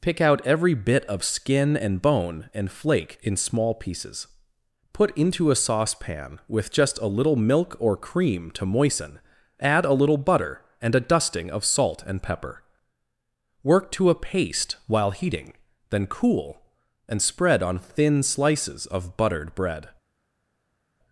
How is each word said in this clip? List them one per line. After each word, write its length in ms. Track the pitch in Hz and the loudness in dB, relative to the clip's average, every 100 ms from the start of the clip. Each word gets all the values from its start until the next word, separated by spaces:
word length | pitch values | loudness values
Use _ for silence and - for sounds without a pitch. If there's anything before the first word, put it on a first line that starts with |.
Pick 180 | 175 165 | -4 2
out 260 | 156 139 | 4 4
every 280 | 127 156 180 | 2 2 2
bit 320 | 131 98 135 | 2 2 0
of 180 | - 98 | 0 -4
skin 540 | - - - 139 143 151 | -4 -4 0 0 2 0
and 240 | 107 95 | 0 0
bone, 480 | 143 135 87 82 - | 2 2 0 -8 -10
and 160 | 107 98 | -6 -6
flake 480 | - 151 123 78 - | -4 0 0 0 -8
in 160 | 110 98 | -4 -4
small 380 | - 117 113 | -2 0 0
pieces. 520 | 113 - 85 - - - - _ _ _ _ _ | -2 -8 -10 -12 -14 -16 -20 _ _ _ _ _
Put 220 | - 208 | 0 0
into 360 | - 170 - 160 | 2 0 2 2
a 40 | |
saucepan 840 | 131 - 110 110 - - 78 67 - - | 2 0 0 -2 -4 -10 -10 -12 -16 -4
with 240 | 110 - | -4 0
just 260 | - 139 - | 2 0 0
a 80 | 110 | -4
little 280 | 101 151 | 0 0
milk 420 | 135 107 147 175 - | 2 2 2 0 -2
or 160 | 113 | -2
cream 540 | 95 - 175 180 90 82 | -2 -4 -2 0 -2 -6
to 140 | - | -6
moisten, 540 | 95 113 147 - 76 73 _ _ _ _ | -2 2 0 0 -8 -14 _ _ _ _
add 260 | 139 156 | 0 2
a 80 | 156 | 2
little 240 | 135 143 147 | 4 4 2
butter 480 | 139 165 82 - _ _ | 2 2 0 -10 _ _
and 140 | 117 | 0
a 40 | 127 | 0
dusting 520 | 123 165 - 87 87 | 2 0 2 -6 -6
of 120 | 101 | -4
salt 400 | - - 110 80 - | 0 2 0 -2 -6
and 160 | 95 | -6
pepper. 400 | - 85 65 - _ _ _ _ _ _ _ _ _ _ | -4 -6 -8 -14 _ _ _ _ _ _ _ _ _ _
Work 300 | 135 180 - | 4 4 4
to 180 | - 185 | 2 2
a 60 | |
paste 600 | 165 - 190 104 - - - - | 2 -2 -2 -2 -2 -6 -8 0
while 240 | 110 101 | 0 0
heating, 420 | 95 180 80 65 - _ _ _ | -2 -4 -4 -8 -20 _ _ _
then 160 | 104 98 | -4 -2
cool 500 | - 247 147 71 - _ _ _ _ - | 0 2 2 -4 -16 _ _ _ _ -8
and 140 | 107 | -2
spread 400 | - - 180 120 | -2 0 2 2
on 160 | 90 92 | 2 -4
thin 460 | - - 151 143 | -6 0 2 2
slices 640 | 131 - 143 151 - 71 - | 0 0 0 0 -4 -10 -8
of 280 | 92 87 - | -6 -6 -2
buttered 360 | 110 80 78 | -2 -2 -8
bread. 380 | - 90 78 - _ _ _ _ _ _ _ _ _ _ _ _ | -6 -4 -6 -12 _ _ _ _ _ _ _ _ _ _ _ _